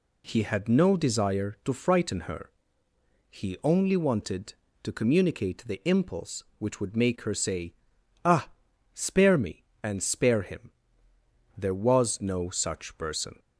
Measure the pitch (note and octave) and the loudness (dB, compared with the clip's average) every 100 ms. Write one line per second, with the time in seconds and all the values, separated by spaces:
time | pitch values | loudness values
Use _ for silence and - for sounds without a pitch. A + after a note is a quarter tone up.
0 | _ _ - A#2 G#2 G#2 G#2+ A#2+ F#3 F#3+ | _ _ -4 -4 -2 -4 2 4 4 4
1 | D3 A2 G2+ G2 G2+ - - B2+ - F3+ | 0 0 0 0 -4 -6 -6 -2 2 2
2 | F3 F#2 - E2 - _ _ _ _ _ | 0 -6 -6 -12 -12 _ _ _ _ _
3 | _ _ _ - F#2+ F2+ D3 F3+ F#3+ F#3+ | _ _ _ -8 -8 -2 2 2 2 2
4 | D3+ A2 - F#2+ G#2 _ _ _ - - | 2 0 -2 -8 -8 _ _ _ -10 -2
5 | A2+ E3 F3+ - F#2+ F#2 A#2 F#2+ E3 F#3+ | 2 4 2 0 -4 -4 -8 -4 0 0
6 | F#3 F2+ - - _ _ G#2 - G2 A2 | 0 -8 -10 -14 _ _ -8 -6 -4 2
7 | A#2+ A#2+ A2 G2 - F#2 E2+ _ _ _ | 2 0 -4 -4 -2 -4 -6 _ _ _
8 | _ _ E3+ E3+ - _ _ _ _ - | _ _ 2 2 0 _ _ _ _ -8
9 | - - G3 F3 F2 - _ _ G#2+ G2 | -2 4 6 4 0 -8 _ _ -4 -4
10 | - - B2+ A2+ F#2+ E2+ - _ _ _ | -4 2 4 4 -2 -12 -16 _ _ _
11 | _ _ _ _ _ - F#2+ F#2+ A2 C3 | _ _ _ _ _ -6 -4 0 4 4
12 | A#2 - G2 F#2 F2+ - F2 D#2 - - | 4 -2 -2 -2 -2 -4 -4 -6 -12 -8
13 | D#2+ D2+ - - _ | -6 -6 -8 -12 _